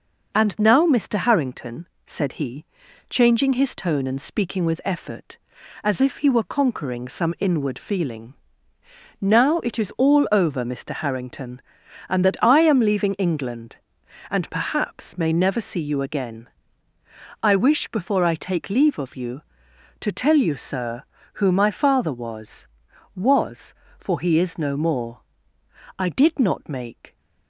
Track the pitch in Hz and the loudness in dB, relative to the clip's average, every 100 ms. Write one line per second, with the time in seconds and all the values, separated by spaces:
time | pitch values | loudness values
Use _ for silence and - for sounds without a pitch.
0 | _ _ _ 208 214 - 214 254 339 247 | _ _ _ 0 0 2 4 4 4 2
1 | - 190 196 202 131 - 120 120 175 _ | 0 -2 2 2 0 -6 -10 -10 -12 _
2 | - - 139 - 127 131 _ _ _ _ | -16 -4 -4 -4 -6 -8 _ _ _ _
3 | _ - 240 233 269 247 269 - 180 147 | _ 2 4 4 0 2 0 -2 -2 0
4 | 131 135 - - 185 190 165 165 - 175 | -2 -4 -4 -4 -2 0 -2 -2 -4 -6
5 | - 113 _ - _ _ - - 214 190 | -8 -14 _ -20 _ _ -20 -6 -4 0
6 | 269 - 285 240 - - 269 - 139 123 | 0 2 2 2 0 0 0 0 -6 -4
7 | 123 - 165 165 190 165 139 123 - 196 | -6 -2 -2 0 0 0 -2 -6 -4 -2
8 | 143 110 113 - _ _ _ _ _ - | -2 -6 -14 -20 _ _ _ _ _ -20
9 | - _ 196 220 269 330 247 - 202 - | -20 _ 4 4 4 2 -2 -2 -4 2
10 | 269 294 277 208 170 131 120 123 - 135 | 4 4 4 2 2 0 -4 -6 -8 -6
11 | 147 131 127 - 123 123 _ _ _ - | -4 -4 -8 -10 -10 -12 _ _ _ -20
12 | - 185 185 190 233 285 330 269 214 208 | -2 2 2 4 4 6 6 4 4 2
13 | 196 196 175 160 127 117 117 - _ _ | -2 0 0 0 -4 -6 -12 -18 _ _
14 | _ - - 190 - 160 - 302 - - | _ -20 -6 -4 -4 -6 -4 -2 -4 -8
15 | - - 160 165 185 208 - 180 147 143 | -14 -4 0 2 2 0 -6 -6 -2 -2
16 | 135 143 120 113 117 _ _ _ _ _ | -2 -4 -6 -10 -18 _ _ _ _ _
17 | _ - - - 214 202 240 302 - 220 | _ -20 -20 -2 2 4 4 2 -2 -6
18 | - 190 175 160 - 180 - 214 294 196 | -2 0 0 0 -4 -4 -2 2 2 2
19 | 135 131 123 131 _ _ _ _ _ _ | -8 -6 -8 -8 _ _ _ _ _ _
20 | 214 185 269 311 196 139 - 135 120 117 | -6 -2 2 4 2 -2 -6 -4 -4 -6
21 | _ _ _ - 196 180 208 - 285 269 | _ _ _ 0 2 4 2 2 2 2
22 | 170 120 117 110 107 - - _ _ _ | 0 -4 -8 -8 -12 -16 -20 _ _ _
23 | _ - 214 269 107 120 - _ _ - | _ -2 2 2 0 -8 -16 _ _ -12
24 | - 156 170 160 180 - 147 139 165 135 | -4 -2 2 2 0 -2 -4 -2 -2 -2
25 | 117 117 _ _ _ _ _ _ - - | -6 -12 _ _ _ _ _ _ -20 -6
26 | 185 - 302 - 208 131 - 135 120 - | -4 2 2 2 0 0 -4 -8 -8 -12
27 | - _ _ _ | -20 _ _ _